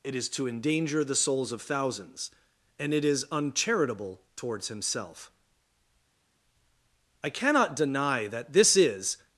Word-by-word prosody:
It 135 - -7
is 120 -1 -3
to 135 0 -4
endanger 150 +5 -1
the 135 -1 -5
souls 135 -4 +1
of 115 -3 -8
thousands, 130 - -5 0.5
and 145 +1 -3
it 150 0 0
is 140 -2 +1
uncharitable 140 - -1
towards 110 -6 -7
himself." 105 -4 -6 1.9
I - - -4
cannot 285 +3 +2
deny 135 -6 0
that 115 +6 -10
this 210 - +8
is 390 +4 +3
135 Hz, 130 wpm, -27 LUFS, 120-150 Hz, 1.9 s, this